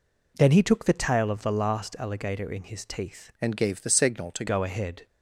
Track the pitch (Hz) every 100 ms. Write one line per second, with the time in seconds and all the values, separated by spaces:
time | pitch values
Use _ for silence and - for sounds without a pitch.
0 | _ _ _ - 139 170 196 220 - -
1 | - 120 107 104 110 107 107 107 98 -
2 | 117 101 101 98 92 98 - 104 - -
3 | 92 - - _ 117 107 107 90 117 -
4 | 135 113 87 - 110 101 92 95 92 87
5 | - _